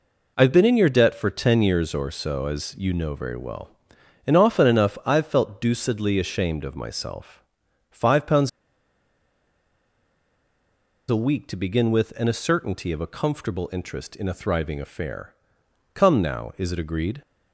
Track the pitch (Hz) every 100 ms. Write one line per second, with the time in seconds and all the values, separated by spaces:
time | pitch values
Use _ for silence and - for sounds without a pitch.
0 | _ _ _ - 131 170 220 240 170 123
1 | 117 - 101 - 127 117 101 87 80 73
2 | 69 - 76 69 71 73 - - 95 87
3 | 80 69 64 62 62 50 - _ _ _
4 | _ _ - 160 220 - 135 117 101 -
5 | - 151 156 139 110 104 117 117 - 107
6 | 104 98 90 - 87 78 69 69 57 -
7 | 55 50 - - _ _ _ _ _ -
8 | 117 143 - 147 139 _ _ _ _ _
9 | _ _ _ _ _ _ _ _ _ _
10 | _ _ _ _ _ _ _ _ _ _
11 | - 110 123 147 - 92 92 117 117 113
12 | 110 - 117 110 - 170 110 92 90 78
13 | 82 - 151 143 - 90 90 92 - 65
14 | - - 98 87 104 85 78 71 69 -
15 | 78 50 - _ _ _ _ _ _ -
16 | 196 135 78 60 57 - 90 87 78 80
17 | 85 143 _ _ _